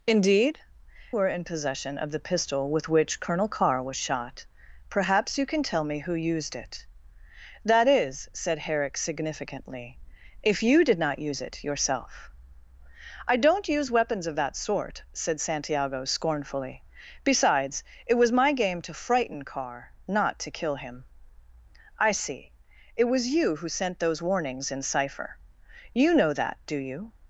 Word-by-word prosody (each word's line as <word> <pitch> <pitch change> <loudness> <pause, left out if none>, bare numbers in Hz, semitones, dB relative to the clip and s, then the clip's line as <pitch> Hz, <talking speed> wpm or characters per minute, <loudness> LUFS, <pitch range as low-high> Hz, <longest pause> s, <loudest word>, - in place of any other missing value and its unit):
"Indeed? 215 +5 +5 0.5
Were 195 -4 +2
in 175 - -4
possession 140 -4 -4
of 155 -1 -5
the 155 - -3
pistol 140 -6 -1
with 155 +1 -1
which 160 -1 +3
Colonel 185 +5 0
Carr 130 -10 +2
was 130 +1 -7
shot, 120 -2 -4 0.4
perhaps 195 +6 +2
you 275 - +1
can 305 +1 -1
tell 165 - -1
me 150 0 -4
who 170 +3 -4
used 165 -2 -2
it. - - -12 0.8
That 230 +2 +6
is," 150 - +3
said 165 -4 -2
Herrick 145 -3 -2
significantly, 140 -6 -6 0.4
"if 215 +1 +2
you 295 +9 +8
did 215 - +3
not 145 -3 -1
use 145 -3 -4
it - - -10
yourself." 145 -1 -2 1.0
"I 245 - +4
don't 325 - +4
use 295 -3 +1
weapons 230 -6 +1
of 160 - -4
that 155 - -2
sort," 205 -2 -3
said 165 -3 -2
Santiago 145 -4 -2
scornfully, 140 -3 -3 0.4
"besides 140 - +3 0.2
it 235 - +4
was 240 -1 +5
my 260 +3 +6
game 190 - 0
to 165 - -10
frighten 235 - -1
Carr, 125 -3 -10 0.2
not 205 +1 +1
to - - -7
kill 150 -4 -2
him." 130 -2 -12 0.9
"I - - +5
see. - - -4 0.5
It 235 - +5
was 245 0 +1
you 315 - +2
who 165 +2 -7
sent 180 +2 -3
those 165 -1 0
warnings 140 -7 -2
in 135 0 -6
cipher." 140 0 -2 0.6
"You 305 +8 +5
know 155 - +5
that 140 - -3
do 150 -2 -3
you. 140 - -9
165 Hz, 155 wpm, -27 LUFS, 140-225 Hz, 1.0 s, you